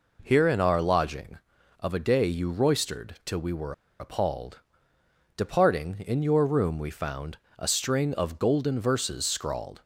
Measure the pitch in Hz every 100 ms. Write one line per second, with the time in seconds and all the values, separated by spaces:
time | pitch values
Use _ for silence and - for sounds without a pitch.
0 | _ - - 135 160 110 92 85 85 90
1 | 78 73 - - _ _ _ _ 95 90
2 | 82 131 92 85 87 87 143 143 - 60
3 | 57 - - 90 85 82 73 71 _ _
4 | - - 92 64 62 - _ _ _ _
5 | _ _ _ - 101 - 185 85 80 101
6 | 98 131 151 151 143 147 90 80 73 -
7 | 78 67 76 78 _ - - - - 131
8 | 143 - 87 80 104 147 143 131 113 131
9 | - 62 - - - 62 50 -